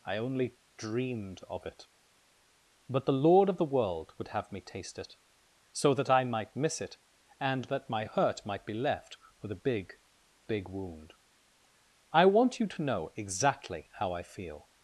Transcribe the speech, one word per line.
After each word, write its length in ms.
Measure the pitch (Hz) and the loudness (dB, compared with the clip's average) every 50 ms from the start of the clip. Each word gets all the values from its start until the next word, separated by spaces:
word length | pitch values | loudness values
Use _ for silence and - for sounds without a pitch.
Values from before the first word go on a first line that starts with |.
| _ | _
I 120 | 90 95 | -4 -4
only 400 | 107 113 131 135 131 127 113 - _ _ _ _ | -2 -2 -2 0 0 -2 -2 -2 _ _ _ _
dreamed 640 | - 110 107 110 120 131 127 123 113 101 95 92 87 - - | -10 -8 -4 -2 -2 -2 -2 -4 -6 -6 -8 -12 -14 -10 -10
of 160 | 90 90 - | -10 -8 -8
it. 220 | - - - - _ _ _ _ _ _ _ _ _ _ _ _ _ _ _ _ _ _ _ _ - | -10 -12 -12 -20 _ _ _ _ _ _ _ _ _ _ _ _ _ _ _ _ _ _ _ _ -4
But 160 | 123 131 - | -4 0 2
the 80 | - 139 | 2 2
Lord 360 | 131 139 160 175 190 202 190 | 4 6 8 8 8 6 4
of 80 | 185 | 2
the 80 | 170 175 | 0 -2
World 480 | 143 139 131 113 95 87 80 80 - - | 2 2 2 2 2 0 -4 -6 -10 -12
would 120 | - 107 - | -12 -12 -6
have 220 | - 107 101 - | -6 -6 -6 -6
me 80 | 101 95 | -12 -14
taste 380 | - - - 98 90 - - | -14 -12 -12 -12 -12 -10 -12
it, 180 | - 92 - - _ _ _ _ _ _ _ _ _ _ _ | -12 -14 -14 -16 _ _ _ _ _ _ _ _ _ _ _
so 220 | _ - - 147 135 | _ 2 2 2 4
that 160 | 135 135 123 | 2 2 4
I 140 | 131 131 131 | 4 4 4
might 320 | 123 117 113 104 - _ | 2 -2 -4 -4 -6 _
miss 260 | 120 143 160 - - | -2 -2 -2 -2 -4
it 160 | 98 - - _ _ _ _ _ _ _ - _ | -8 -10 -10 _ _ _ _ _ _ _ -10 _
and 260 | 139 135 135 135 120 | -2 -2 -2 -2 -2
that 240 | - 139 135 - - | -4 -4 -6 -4 -4
my 160 | 120 110 110 | -4 -4 -4
hurt 420 | 101 - 196 175 123 95 - - | -2 0 2 2 2 0 -2 -6
might 200 | 101 98 98 - | -8 -8 -6 -6
be 80 | - 104 | -6 -6
left 440 | 110 135 143 107 - - - - _ - - _ _ | -2 0 -2 -2 -2 -6 -18 -20 _ -20 -20 _ _
with 100 | - 101 | -10 -10
a 40 | 104 | -10
big, 380 | 95 _ 139 123 104 90 - - - _ _ _ _ _ _ _ _ _ | -4 _ -2 -2 -2 -4 -8 -16 -20 _ _ _ _ _ _ _ _ _
big 200 | - 110 104 92 | -4 -4 -4 -4
wound. 460 | 90 92 98 95 87 80 78 78 78 - _ _ _ _ _ _ _ _ _ _ _ _ _ _ _ _ _ _ _ | -6 -8 -8 -8 -8 -10 -14 -18 -20 -20 _ _ _ _ _ _ _ _ _ _ _ _ _ _ _ _ _ _ _
I 140 | - 160 180 | 4 6 6
want 340 | 196 196 226 254 247 - - | 8 8 6 4 4 2 0
you 60 | 226 | -2
to 140 | 190 - - | -2 -2 -4
know 300 | 156 139 117 92 80 - _ | -2 -2 0 -2 -4 -6 _
exactly 760 | - 107 98 95 92 131 143 135 - - - 90 78 - _ - | -8 -8 -6 -4 2 2 2 2 0 -10 -10 -10 -10 -10 _ -8
how 200 | - 104 92 87 | -6 -4 -4 -4
I 100 | 87 87 | -6 -8
feel. 460 | - - - 95 82 76 73 - _ _ _ | -10 -12 -10 -10 -10 -10 -12 -16 _ _ _